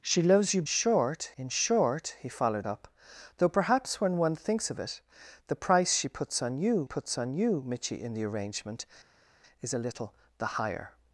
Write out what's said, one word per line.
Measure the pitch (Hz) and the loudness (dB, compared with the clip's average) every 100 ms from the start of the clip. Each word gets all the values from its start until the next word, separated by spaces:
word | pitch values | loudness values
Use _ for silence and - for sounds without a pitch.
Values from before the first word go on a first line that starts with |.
She | - - | 0 2
loves | 170 196 196 | 6 6 6
you | 190 151 | 0 0
short | - 233 208 123 160 - - | 0 2 4 2 -2 -10 -10
in | 131 | -6
short" | - - 233 135 147 - - | -2 2 4 4 2 -6 -10
he | 131 | -12
followed | - 120 107 98 | 0 0 0 -2
up | 104 - _ - - - - | -6 -10 _ -20 -20 -20 0
"though | 175 | 2
perhaps | 202 175 254 - - | 2 2 2 0 -2
when | 190 175 | 0 2
one | 160 156 | 2 0
thinks | - 220 - | -2 -2 -2
of | 104 | -6
it | - - _ - - - - | -8 -10 _ -20 -20 -20 -6
the | 147 | -6
price | - 180 180 | 4 4 4
she | - 139 | 0 -2
puts | - 143 - | -6 -4 -2
on | 123 131 | -2 0
you | 208 220 | 2 2
puts | 131 - - - | 0 -6 -6 -4
on | 123 | -4
you, | 143 233 170 127 | 0 0 0 -2
Mitchy, | 123 - 104 | -6 -6 -6
in | 117 | -6
the | 110 | -4
arrangement, | 107 107 101 101 107 117 - - - _ _ _ - _ | -2 -4 -6 -8 -8 -10 -12 -18 -20 _ _ _ -20 _
is | 123 | -6
a | 127 | -4
little | 117 - 110 _ _ _ | -4 -6 -12 _ _ _
the | 113 - | -6 -4
higher. | 110 85 - _ _ | -4 -6 -10 _ _